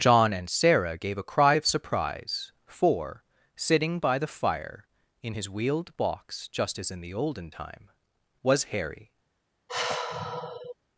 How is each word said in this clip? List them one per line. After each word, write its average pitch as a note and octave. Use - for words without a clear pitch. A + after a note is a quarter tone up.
John A2+
and F2+
Sarah G2
gave G2
a -
cry C#3+
of D3+
surprise, -
for, F#2+
sitting D#3+
by C3
the D3
fire, -
in A2+
his G2+
wheeled C3
box, -
just -
as G2
in F2
the F2
olden A2
time, -
was C3
Harry. -